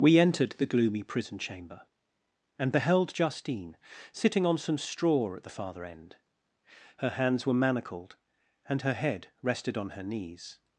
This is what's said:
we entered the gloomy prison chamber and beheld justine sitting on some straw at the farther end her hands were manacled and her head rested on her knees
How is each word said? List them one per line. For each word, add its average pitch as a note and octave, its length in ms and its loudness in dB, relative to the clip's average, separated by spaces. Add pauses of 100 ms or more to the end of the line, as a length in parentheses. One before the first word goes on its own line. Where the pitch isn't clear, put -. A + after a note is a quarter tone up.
we D#3+ 160 8
entered E3+ 400 4
the C#3 80 0
gloomy A2 380 2
prison - 340 -6
chamber F2+ 440 -12 (760)
and C3 140 0
beheld E3 420 2
justine A#2+ 640 -4 (340)
sitting G#3 360 2
on E3+ 100 4
some D3+ 220 -2
straw C3+ 560 0
at - 80 -14
the - 60 -16
farther F2+ 340 -10
end E2+ 320 -16 (840)
her C3 100 0
hands B2+ 360 0
were C3+ 60 2
manacled B2 640 -2 (500)
and C#3 140 -2
her C3+ 140 -2
head A2 340 -4 (140)
rested B2 340 -2
on G2+ 140 -4
her G2 120 -12
knees F#2+ 560 -10 (200)